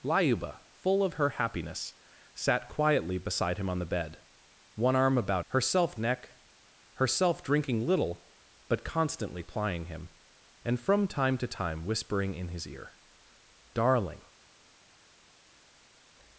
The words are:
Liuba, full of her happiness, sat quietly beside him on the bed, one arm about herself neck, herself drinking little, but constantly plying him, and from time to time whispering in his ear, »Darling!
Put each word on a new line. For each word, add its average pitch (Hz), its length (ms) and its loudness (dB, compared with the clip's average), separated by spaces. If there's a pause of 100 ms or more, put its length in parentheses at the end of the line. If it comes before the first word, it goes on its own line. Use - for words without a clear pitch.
Liuba, 127 580 2 (100)
full 196 320 2
of 185 120 0
her 143 140 2
happiness, 82 640 -4 (380)
sat - 360 -2
quietly 117 480 2
beside 90 400 -2
him 98 120 -2
on 90 100 -2
the 87 60 -2
bed, 82 340 -4 (560)
one 127 200 2
arm 131 220 4
about 95 300 0
herself - 500 0
neck, 117 320 -4 (640)
herself 165 480 2
drinking 135 440 2
little, 120 400 0 (420)
but 117 160 0
constantly 143 580 -2
plying 90 440 -2
him, 82 220 -10 (560)
and 120 160 0
from 202 280 2
time 131 300 0
to 123 100 -2
time 82 360 -4
whispering 98 500 -2
in 87 140 -6
his 85 180 -8
ear, - 320 -14 (760)
»Darling! 113 480 2 (2250)